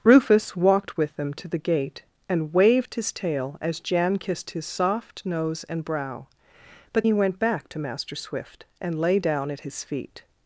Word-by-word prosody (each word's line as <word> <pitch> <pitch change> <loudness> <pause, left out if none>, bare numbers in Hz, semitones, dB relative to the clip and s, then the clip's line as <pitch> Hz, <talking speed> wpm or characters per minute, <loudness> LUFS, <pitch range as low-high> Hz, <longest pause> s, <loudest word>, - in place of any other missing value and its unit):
Rufus 230 -4 +8
walked 195 +1 +3
with 155 -1 0
them 145 -1 -4
to 180 - -11
the 170 0 -3
gate, 155 -4 -2 0.2
and 165 -5 -1
waved 230 +8 +5
his 225 -2 -1
tail 145 -4 -4
as 165 0 -2
Jan 180 +2 +1
kissed 185 -3 -5
his 165 -2 -6
soft 190 +6 -2
nose 160 -2 -2
and 165 -1 -5
brow, 145 -5 -5 0.7
but 225 0 +2
he 225 - +5
went 195 -3 +2
back 225 +1 0
to 160 - -10
Master 145 -2 -6
Swift - - -8
and 165 -3 -3
lay 180 +4 +3
down 150 -5 0
at 145 -1 -6
his 140 - -8
feet. - - -8
175 Hz, 185 wpm, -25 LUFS, 155-195 Hz, 0.7 s, Rufus